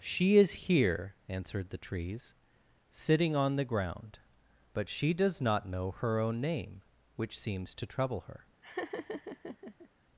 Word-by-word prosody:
"She 195 +3 +5
is 200 -4 +7
here," 100 - +3 0.2
answered 95 0 -5
the - - -8
trees, 95 +5 -7 0.6
"sitting 155 0 +3
on 140 0 +3
the 140 -2 -1
ground; 105 -1 -3 0.5
but - - -3
she 150 +3 +2
does 190 -4 +2
not 105 -4 +1
know 90 +1 -4
her 110 +3 -1
own 115 +1 0
name, 145 - -3 0.4
which 110 - -3
seems 95 -5 -4
to - - -6
trouble 130 -3 -2
her." - - -17
115 Hz, 135 wpm, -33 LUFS, 95-145 Hz, 0.6 s, is